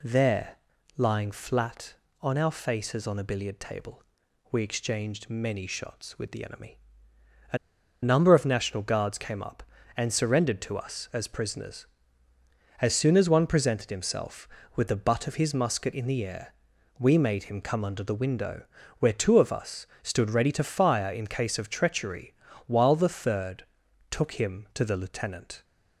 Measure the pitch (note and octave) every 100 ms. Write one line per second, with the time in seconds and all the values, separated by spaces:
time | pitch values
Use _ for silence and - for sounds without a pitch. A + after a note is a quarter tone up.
0 | A#2+ B2+ C3+ G2+ - - _ _ _ -
1 | A#2 G#2+ G#2 - - B2 A#2 - - _
2 | _ _ C#3 C3+ D#3+ - - A2+ - A#2
3 | G#2+ G2+ G2 G2+ G2+ G2 - G2 - -
4 | _ _ _ _ _ A#2+ G#2+ - - G#2+
5 | G#2+ G#2 - A2+ A2+ G2+ F#2 - - _
6 | - - A#2 - - - - - _ _
7 | _ _ _ _ _ - _ _ _ _
8 | B2 C3 F3 E3+ C#3 B2 - G#2+ G#2 A2
9 | G#2 - - G#2 - - - - - -
10 | A#2+ - A2+ C3+ D#3+ G2+ - G2 - -
11 | - A#2+ G#2 - G#2+ - - - - _
12 | _ _ _ _ _ _ _ - A#2 -
13 | D3+ F#3 F3 D#3+ E3 D#3+ B2+ G#2+ - F#2+
14 | - F#2+ E2 - - - - - A2+ G2+
15 | A#2 A2+ - - D#3 C#3 A#2 - - C#3
16 | B2 C3 F#2+ F2+ - _ _ _ _ _
17 | B2 E3 B2+ G2+ - G2+ - A2+ G2+ G2
18 | G2 G#2+ C3 A#2+ G2 - - - - _
19 | A#2+ G#2+ - A3+ C3 - - - - _
20 | - - A2 A#2 C3+ - D3 - F#3 A#2
21 | G2 G#2 G#2+ - A#2 - G#2 - F3 -
22 | G#2 F2 - _ - - - A#2 B2+ D#3
23 | F3 - B2+ G2+ F#2 F#2 - _ _ _
24 | _ - D3+ - G#2+ F#2+ - - A2+ F#2+
25 | F#2+ - A2 F2+ - - _ _ _ _